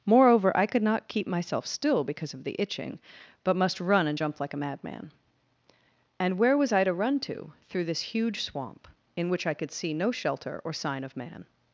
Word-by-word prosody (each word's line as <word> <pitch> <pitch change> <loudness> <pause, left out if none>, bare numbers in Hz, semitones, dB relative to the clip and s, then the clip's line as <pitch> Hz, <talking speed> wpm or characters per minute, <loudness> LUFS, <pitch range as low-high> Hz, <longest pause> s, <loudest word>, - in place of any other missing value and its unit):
Moreover 230 -4 +8
I 185 - +5
could 235 +1 +1
not 215 +1 +1
keep 210 -4 -3
myself 175 0 -2
still 290 -2 +1
because 150 0 -6
of 130 0 -13
the - - -6
itching, 205 0 -4 0.4
but 185 -1 +3
must 185 -1 +1
run 190 -1 +4
and 150 0 -2
jump 150 -1 -3
like 140 0 -5
a - - -6
madman. 145 -1 -8 1.1
And 185 0 0
where 250 +6 +5
was 280 -5 +2
I 190 -1 +6
to 185 -1 +1
run 245 +10 +1
to 160 -9 -8 0.2
through 180 -2 -2
this 165 -2 -1
huge 230 -1 -2
swamp, - - -8 0.3
in 175 0 -2
which 180 -1 -1
I 160 - +1
could 155 -1 -7
see 165 -4 -4
no 190 +10 +1
shelter - - -4
or 165 -1 -6
sign 140 -4 -4
of 135 0 -12
man? 130 - -11
185 Hz, 210 wpm, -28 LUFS, 155-215 Hz, 1.1 s, Moreover